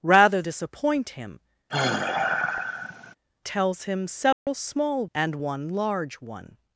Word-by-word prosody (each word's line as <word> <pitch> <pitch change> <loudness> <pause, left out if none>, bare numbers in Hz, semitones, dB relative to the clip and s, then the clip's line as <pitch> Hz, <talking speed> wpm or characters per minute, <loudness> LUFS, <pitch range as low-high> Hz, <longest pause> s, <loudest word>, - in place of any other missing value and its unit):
Rather 195 +3 +9
disappoint 240 - -2
him, - - -13 2.0
tells 190 -3 -1
him 190 -1 -3
several 265 +7 +1
small 285 -2 -2
and 155 0 0
one 145 +1 -5
large 195 -7 -2
one. 115 -6 -15
190 Hz, 100 wpm, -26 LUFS, 160-235 Hz, 2.0 s, Rather